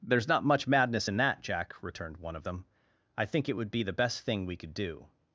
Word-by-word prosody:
"There's 120 -3 +3
not - - +4
much 140 -1 +4
madness 125 -5 +4
in 100 -1 -1
that, - - +3
Jack," - - -4
returned 80 -2 -9
one 85 -2 -9
of 80 - -15
them; 90 0 -8 0.5
"I - - +2
think 150 -4 -1
it - - -1
would 115 -3 -4
be 115 - 0
the 95 -4 -3
best 125 +3 0
thing 105 -7 -1
we 90 -1 -6
could 80 -3 -14
do. 85 -4 -6
105 Hz, 245 wpm, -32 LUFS, 90-125 Hz, 0.5 s, not